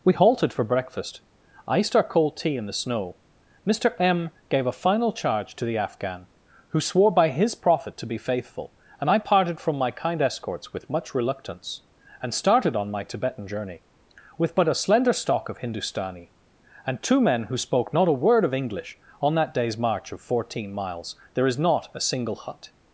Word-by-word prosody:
We 185 - +6
halted 220 +8 +5
for 125 - -1
breakfast, 125 +3 -3 0.5
iced 205 +6 +1
our 225 - +7
cold 160 -5 +2
tea 155 -5 -2
in 115 - -6
the 100 - -9
snow, 110 -8 -3 0.5
Mister 225 +4 +2
M 175 -2 +2 0.2
gave 135 -1 +2
a 125 - +1
final 210 - +1
charge 110 - -2
to 120 - -3
the 115 -1 -2
Afghan, 90 -3 -5 0.4
who 155 - +1
swore 195 +7 +5
by 160 - +6
his 205 - +1
Prophet 165 -4 +1
to - - -8
be 115 0 -4
faithful, 125 +2 -5 0.3
and - - +2
I - - +6
parted 190 -6 +3
from 160 -3 -1
my 130 -3 0
kind 165 -2 -3
escorts 130 -4 -3
with - - -10
much - - -4
reluctance, 135 +2 -4 0.4
and 125 -3 -5
started 205 - +4
on 100 0 -3
my 100 -1 -4
Tibetan 105 -2 -5
journey, 100 -4 -8 0.5
with 165 0 -1
but 180 -4 +4
a - - +1
slender 240 +5 +4
stock - - -1
of - - -8
Hindustani, 95 -6 -6 0.5
and 130 -1 -4
two 265 +2 +4
men 120 - +3
who 125 +3 -5
spoke 120 -3 0
not 175 +4 +4
a 145 -4 +2
word 225 +4 +6
of 130 - -2
English. 130 -6 -5 0.2
On 145 +3 +2
that 155 -1 +1
day's 115 -3 -1
march 115 -1 -2
of - - -13
fourteen 115 -3 -4
miles 95 -4 -7 0.2
there 130 +1 +2
is 130 +1 +1
not 170 +1 +2
a - - -10
single 120 -7 -1
hut. - - -14
130 Hz, 195 wpm, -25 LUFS, 115-180 Hz, 0.5 s, our